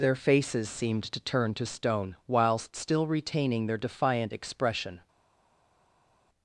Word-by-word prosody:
Their 130 -1 +4
faces 135 -4 +3
seemed 110 +1 -2
to - - -5
turn 120 -4 0
to 120 - -4
stone 105 -5 -2
whilst 115 -2 +2
still 160 0 +1
retaining 145 -7 0
their 110 0 -1
defiant 120 -1 0
expression. 90 -2 -3
120 Hz, 120 wpm, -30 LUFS, 110-135 Hz, -, Their